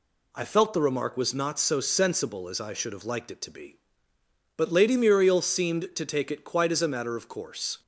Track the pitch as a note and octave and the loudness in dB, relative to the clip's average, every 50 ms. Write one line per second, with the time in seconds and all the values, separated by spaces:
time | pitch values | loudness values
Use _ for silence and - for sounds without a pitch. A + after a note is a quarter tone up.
0 | _ _ _ _ _ _ _ B2+ B2 - - G#3 A3 G#3+ A3 F3 D3 C#3 C3 B2+ | _ _ _ _ _ _ _ -12 -12 2 4 4 4 4 2 0 0 2 0 0
1 | A#2+ A#2+ - C3 B2+ - - C3+ C#3 D3 D3+ - - - D#3+ C#3 B2+ - - - | -4 -4 -2 -2 -4 -2 -2 -4 -4 -4 -2 -2 -2 0 0 -2 -2 -2 0 2
2 | F#3+ F#3 E3+ - D3 A#2+ G#2 F#2+ F#2 F2+ F#2 - G#2+ G#2+ G2 - - A2+ G2+ F#2+ | 2 2 2 -2 -4 -4 -4 -8 -8 -8 -8 -8 -8 -8 -8 -8 -8 -8 -8 -8
3 | F#2+ A2 A#2+ A#2 - - F#2 _ - D2+ D2 D2 D2 C#2+ _ _ _ _ _ _ | -8 -6 -6 -6 -8 -10 -14 _ -14 -14 -14 -16 -18 -18 _ _ _ _ _ _
4 | _ _ _ _ _ _ _ _ _ _ _ - D#3+ D#3 E3 F3 G#3 A3+ C4 B3 | _ _ _ _ _ _ _ _ _ _ _ -4 -2 2 6 4 6 6 4 4
5 | A#3+ G#3+ G3+ G3 F#3+ F#3 F3+ F3+ D#3+ - - F3+ F3+ E3+ E3 E3 D#3 - - - | 6 6 6 6 6 6 6 4 2 0 -2 0 0 0 0 -2 -4 -6 -6 -8
6 | D#3+ C#3+ D3+ D3 C#3 - D3+ - _ - - E3+ E3+ E3+ E3+ D3+ E3+ D#3 C3+ A#2+ | -6 -2 -2 -2 -2 -2 -6 -8 _ -2 0 2 2 2 2 0 0 0 -2 -4
7 | A#2+ A#2+ A#2 A#2 - _ - A2+ F2+ D2 - - - - - - _ | -4 -4 -6 -6 -8 _ -12 -12 -12 -12 -10 -10 -8 -8 -8 -10 _